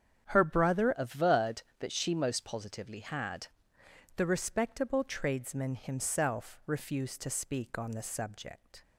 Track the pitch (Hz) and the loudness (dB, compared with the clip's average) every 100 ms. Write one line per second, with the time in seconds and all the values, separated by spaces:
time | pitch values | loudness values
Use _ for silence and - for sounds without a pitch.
0 | _ _ - 196 170 170 170 180 233 - | _ _ 4 6 6 6 4 4 2 2
1 | 127 139 175 135 113 113 _ _ 131 - | -4 2 6 6 4 -4 _ _ -6 -2
2 | - 165 131 - - 113 101 - 98 107 | 0 2 2 0 -4 -8 -8 -10 -10 -10
3 | - 151 104 92 - _ _ _ - - | -6 -4 -4 -6 -12 _ _ _ -20 -20
4 | - - 175 185 - - 226 - 262 269 | -14 -2 0 2 0 -2 -2 -2 0 0
5 | 269 - 147 135 123 139 131 131 - 131 | 0 -2 0 0 -2 -2 -2 -2 -4 -4
6 | - - 147 110 - - - 151 - 143 | 0 2 2 0 -8 -14 -4 -4 -2 -2
7 | 131 - 139 - - 139 117 - 113 110 | -2 -6 -6 -4 -4 -4 -4 -6 -6 -6
8 | - - 110 104 - - _ - _ | -6 -4 -6 -6 -14 -14 _ -20 _